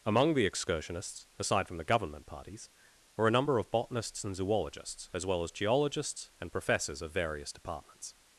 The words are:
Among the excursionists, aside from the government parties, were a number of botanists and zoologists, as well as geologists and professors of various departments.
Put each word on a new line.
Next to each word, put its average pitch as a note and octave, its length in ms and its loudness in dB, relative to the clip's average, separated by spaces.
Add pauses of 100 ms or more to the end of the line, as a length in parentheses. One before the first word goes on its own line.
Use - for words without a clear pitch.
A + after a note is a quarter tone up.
Among B2+ 300 6
the B2 140 4
excursionists, - 800 -4 (100)
aside G2 300 2
from F2+ 100 -10
the E2 80 -6
government D#2 400 0
parties, D#2+ 460 -14 (480)
were A2 100 6
a A2+ 80 6
number C#3 220 4
of G2+ 120 -2
botanists A#2+ 540 -2
and G2+ 100 -4
zoologists, F#2 800 -2
as F2 140 -4
well F2+ 160 2
as E2 100 -4
geologists C#3+ 880 -2
and F2 100 -8
professors F#2+ 520 -2
of D#2+ 100 -8
various D#2 400 -2
departments. - 640 -12 (240)